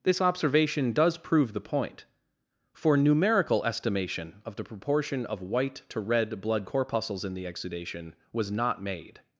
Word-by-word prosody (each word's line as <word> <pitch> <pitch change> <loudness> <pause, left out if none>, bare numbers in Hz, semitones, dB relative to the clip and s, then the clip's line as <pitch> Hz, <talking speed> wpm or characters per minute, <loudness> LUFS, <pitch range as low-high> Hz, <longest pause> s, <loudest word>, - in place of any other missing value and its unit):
This 185 0 +3
observation 155 -7 +3
does 160 +4 +4
prove 150 -8 +2
the 105 - -4
point, - - -4 0.7
for 150 -2 +3
numerical 160 +7 +4
estimation 100 -6 -2
of 115 -3 -9
the - - -6
proportion 140 +4 -2
of 95 - -6
white 130 +7 -2
to 110 - -5
red 110 -1 0
blood 110 -2 -1
corpuscles 110 -4 -2
in 95 -1 -5
the 95 0 -7
exudation 85 -1 -7 0.2
was 110 -3 -2
not 115 0 -1
made. 95 -5 -7
115 Hz, 155 wpm, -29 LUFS, 100-150 Hz, 0.7 s, does